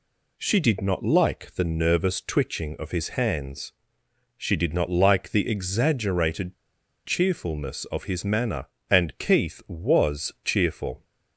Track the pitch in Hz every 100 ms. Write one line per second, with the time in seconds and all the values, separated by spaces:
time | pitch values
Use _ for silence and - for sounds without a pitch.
0 | _ _ _ _ - 208 123 101 98 95
1 | 113 165 127 - - - 85 80 82 85
2 | 92 - - - 131 - 76 73 78 87
3 | - - 120 78 67 69 - _ _ _
4 | _ _ _ _ - 87 85 85 87 87
5 | 98 98 - 107 - 104 92 98 143 135
6 | 107 90 80 82 90 _ _ _ _ _
7 | - - 190 175 87 78 69 - - 80
8 | - 90 101 107 120 71 - _ _ 92
9 | 87 - - 185 85 - - 82 101 160
10 | 80 73 - - - 104 85 - 67 65
11 | _ _ _